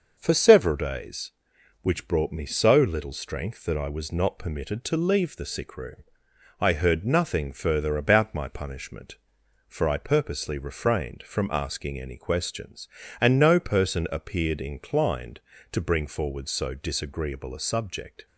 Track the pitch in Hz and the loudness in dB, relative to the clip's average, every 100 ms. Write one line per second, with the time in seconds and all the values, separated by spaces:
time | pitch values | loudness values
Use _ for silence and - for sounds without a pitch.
0 | _ _ - 165 - 208 95 73 73 65 | _ _ 0 4 10 10 8 0 -2 -4
1 | 58 - - _ _ _ _ _ - 87 | -8 -12 -14 _ _ _ _ _ -2 -2
2 | - 82 78 80 73 - 107 139 117 80 | 0 0 0 -4 -6 2 6 6 4 0
3 | 71 67 - 71 78 - - 76 71 73 | -6 -10 -8 -6 -6 -6 -4 -2 -2 -4
4 | 78 85 92 - 90 76 - 107 - 165 | -4 0 -2 -2 -6 -6 -6 -6 -2 -2
5 | 175 202 175 - 78 - - - 64 - | 2 0 0 -6 -8 -8 -10 -10 -12 -14
6 | - _ _ _ _ _ 101 78 87 80 | -20 _ _ _ _ _ 2 4 4 4
7 | 101 160 170 85 69 - 85 76 76 73 | 2 2 2 -2 -2 -2 0 0 0 -2
8 | 71 107 107 78 69 - 71 65 - 58 | 4 4 4 -6 -8 -8 -10 -10 -12 -14
9 | - - _ _ _ _ _ - 80 73 | -16 -20 _ _ _ _ _ -2 0 0
10 | - 151 - 69 - 71 69 - 117 110 | 2 0 0 -8 -6 -6 -6 -2 0 0
11 | 62 - - - 101 73 71 - 73 69 | -2 -12 -6 -4 -2 -2 -4 -6 -8 -8
12 | 65 62 - 87 - - - - - - | -10 -12 -2 -2 -2 -10 -14 -16 -20 -18
13 | - - 120 131 151 175 - 101 95 87 | -18 2 4 6 6 6 4 2 2 0
14 | 82 80 - 90 80 76 69 69 - 147 | -2 -6 -4 -2 -2 -2 -6 -8 -4 0
15 | 143 65 60 - _ - - - 85 82 | 0 -2 -8 -16 _ -20 -6 -6 0 0
16 | 73 - 73 69 67 - 65 67 80 - | 0 -4 -4 -4 -6 -4 -4 -4 -6 -6
17 | 73 82 76 65 65 64 - 113 104 - | -6 -4 -4 -6 -10 -8 -4 -4 -4 -10
18 | 58 - - | -12 -18 -20